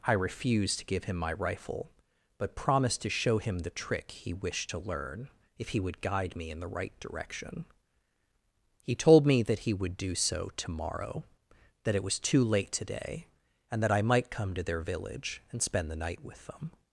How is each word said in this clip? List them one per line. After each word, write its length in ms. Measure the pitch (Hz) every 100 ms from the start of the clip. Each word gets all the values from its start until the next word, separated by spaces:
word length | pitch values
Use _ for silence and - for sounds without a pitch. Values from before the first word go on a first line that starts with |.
I 100 | -
refused 640 | 104 92 - 127 110 95 -
to 60 |
give 180 | - 95
him 120 | -
my 160 | 90 82
rifle, 600 | 80 85 - - - - _ _ _ _ _
but 160 | 101
promised 480 | - - 135 127 -
to 60 | 107
show 280 | - 123 110
him 220 | 113 90
the 100 | 85
trick 420 | - - - -
he 220 | - 104
wished 380 | 95 92 - -
to 100 | 85
learn 500 | 98 80 65 87 139 _ _ _
if 120 | -
he 120 | 110
would 200 | 92 85
guide 360 | 95 98 92 82
me 140 | 82
in 100 | 80
the 80 | 87
right 280 | 104 98 -
direction. 640 | - 78 - - - - - _ _ _ _ _ _ _ _ _ _ _
He 120 | -
told 320 | 120 156 160 143
me 160 | 131
that 180 | 110 107
he 120 | -
would 240 | 98 92 92
do 180 | 95
so 360 | 87 - 85 92
tomorrow, 720 | - - 82 80 - - 156 - _ _ - - _
that 140 | - 101
it 60 |
was 160 | 98 -
too 260 | - 143
late 260 | 117 104 -
today 560 | - 107 - - 160 - _ _ _ _
and 120 | 113
that 80 | 107
I 100 | 104
might 300 | 110 123 -
come 240 | - 98
to 80 | 90
their 180 | 85 82
village 640 | 85 87 92 - - - _
and 100 | 117
spend 300 | - 101 78
the 60 | 80
night 280 | 82 -
with 220 | - - -
them. 240 | - 160 - _